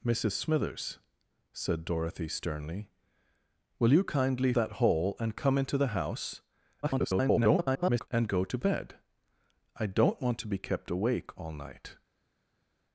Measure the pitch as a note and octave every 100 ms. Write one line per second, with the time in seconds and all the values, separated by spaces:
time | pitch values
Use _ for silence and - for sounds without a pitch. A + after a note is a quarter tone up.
0 | A#2+ A#2 G#2+ - - D#3 E2 - - -
1 | _ _ _ _ _ - - E2 E2 E2
2 | E2 - D#2+ - E2+ D2+ D2+ F#2 G2+ _
3 | _ _ _ _ _ _ _ _ A#2 D3+
4 | F#3+ C#3+ C3 B2+ B2+ A#2+ A2+ - A#2 D#2+
5 | F#2 - A2+ - C#3 C3+ C3 C3+ C3+ G2+
6 | D2+ A2 - - _ _ _ _ C#3+ C3+
7 | - - C3 G2 A2+ C#3+ - C3 - A#2+
8 | - A#2+ A2+ F#2 F#2+ B2 G3 D3+ G#1+ -
9 | _ _ _ _ _ _ _ - G#2 F#2+
10 | C3+ - B2+ A#2 G#2+ G2 - F#2+ - F2+
11 | A2 G#2 - - D#2+ D2+ C#2+ C2 - -
12 | _ _ _ _ _ _ _ _ _